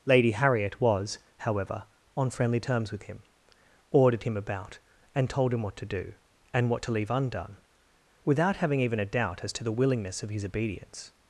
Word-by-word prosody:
Lady 125 -3 +8
Harriet 110 -4 +2
was, 105 -4 +2 0.2
however, 100 -4 -3 0.3
on 135 -2 +2
friendly 120 -1 +1
terms 115 -4 -1
with 105 - -8
him, - - -14 0.7
ordered 125 -7 +6
him 115 - -2
about, 100 -1 -7 0.3
and 130 -3 +1
told 130 -1 +1
him 120 - 0
what 100 -3 -6
to - - -9
do, - - -6 0.4
and 120 -1 +3
what 120 - -1
to 120 - -4
leave 105 -1 -1
undone, 120 -6 -2 0.7
without 165 +7 +3
having 155 -7 +1
even 115 -4 +1
a 100 - 0
doubt 105 -4 -2
as 100 - -3
to - - -5
the 115 - -1
willingness 110 -6 0
of 110 - -7
his 105 -1 -5
obedience. 105 0 -6
115 Hz, 185 wpm, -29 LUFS, 105-130 Hz, 0.7 s, Lady